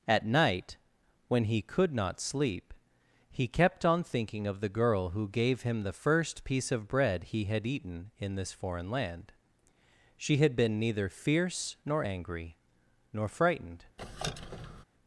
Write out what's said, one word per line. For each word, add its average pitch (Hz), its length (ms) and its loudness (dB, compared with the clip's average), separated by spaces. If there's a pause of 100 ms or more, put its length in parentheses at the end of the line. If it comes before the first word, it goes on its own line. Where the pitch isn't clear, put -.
At 110 180 4
night, 113 520 2 (500)
when 120 180 2
he 110 160 2
could 185 320 2
not 101 260 -2
sleep, 135 540 -2 (560)
he 127 180 0
kept - 360 4
on 170 180 4
thinking 107 460 -2
of 95 120 -4
the 104 100 -2
girl 101 400 2
who 104 180 -2
gave 120 340 0
him 117 220 -2
the 95 80 -2
first - 520 0
piece 131 280 -2
of 110 160 -2
bread 107 380 2
he 110 200 -2
had 107 200 -2
eaten 95 520 -6
in 98 180 -4
this 95 160 -4
foreign 90 380 -6
land. 95 420 -6 (840)
She 151 200 2
had 143 180 4
been 110 240 4
neither 104 280 0
fierce - 680 -2 (100)
nor 147 180 0
angry, 85 560 -6 (560)
nor 107 160 -2
frightened. 147 580 0 (1200)